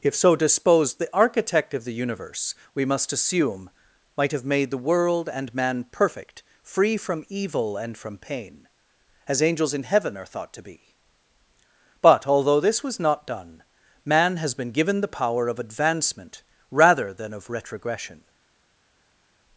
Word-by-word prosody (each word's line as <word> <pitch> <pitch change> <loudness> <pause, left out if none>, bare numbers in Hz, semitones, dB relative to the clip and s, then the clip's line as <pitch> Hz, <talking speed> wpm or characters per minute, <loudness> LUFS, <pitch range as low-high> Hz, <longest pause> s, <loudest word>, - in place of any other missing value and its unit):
If 140 - 0
so 180 -2 +6
disposed, 155 -2 +4
the 170 - -5
Architect 215 - +2
of 130 -4 -5
the 120 - -7
Universe, 120 0 -5 0.2
we 135 - -1
must 135 +1 0
assume, 140 - 0 0.5
might 140 -1 +1
have 140 -4 -5
made 140 -1 0
the 135 - -3
world 170 +4 0
and 135 -2 -8
man 130 -1 -2
perfect, - - -3 0.2
free 205 +3 +1
from 180 -7 -5
evil 195 - -4
and 115 +1 -8
from 105 -2 -12
pain, - - -11 0.6
as 140 +1 +1
angels 160 -2 +1
in 140 -1 -4
heaven 205 - 0
are 95 -1 -12
thought - - -11
to - - -14
be; - - -22 1.1
but - - +8
although 140 +1 +3
this 225 +7 +2
was 265 -7 -6
not 150 -3 0
done, 85 -3 -11 0.4
man 165 +4 +3
has 155 -5 -2
been 125 -1 -8
given 200 - 0
the 205 - -1
power 120 -5 -2
of 120 0 -5
advancement 150 - -2 0.3
rather 155 - +6
than 110 +2 -11
of 100 -4 -14
retrogression. - - -8
145 Hz, 155 wpm, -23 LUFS, 125-170 Hz, 1.1 s, but